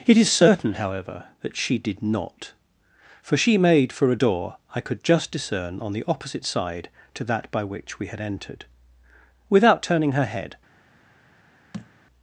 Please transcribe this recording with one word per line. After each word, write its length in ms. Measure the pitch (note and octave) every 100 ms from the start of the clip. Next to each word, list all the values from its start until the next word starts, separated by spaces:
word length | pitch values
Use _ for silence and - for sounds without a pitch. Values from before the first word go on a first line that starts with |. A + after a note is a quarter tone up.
It 120 | - A3+
is 140 | G#3+
certain, 420 | - E3+ F3+ A#2
however, 520 | F#2+ G2+ F#2+ F#2 F2 - _
that 140 | -
she 220 | - - A#2+
did 240 | A2 F#2+
not, 520 | G#2+ G#2+ E2 _ - _ _ _ _ _ _ _
for 160 | - C#3+
she 200 | - G#3
made 360 | F3 D#3+ B2+
for 180 | - C3+
a 40 |
door 420 | B2 B2 F2 F#2 - _
I 60 | A#2+
could 240 | - A2
just 260 | - E3 -
discern 480 | - - G2 F2 F#2+
on 120 | A2
the 120 | G#2 -
opposite 380 | D#3+ - - -
side 420 | A#2+ F2 F2 - _ _ -
to 80 | A2+
that 260 | A2 -
by 120 | A2+
which 360 | G2+ G2 - -
we 80 | F#2
had 120 | G2+
entered, 460 | G#2 G2 - - - _ _ _ _ _ _ _ _
without 320 | G3 A3+ F#3+
turning 300 | - E3+ D3
her 140 | C3+ A#2
head. 300 | G#2 E2+ - _ _ _ _ _ _ _ _ _ _ _ - - _ _ _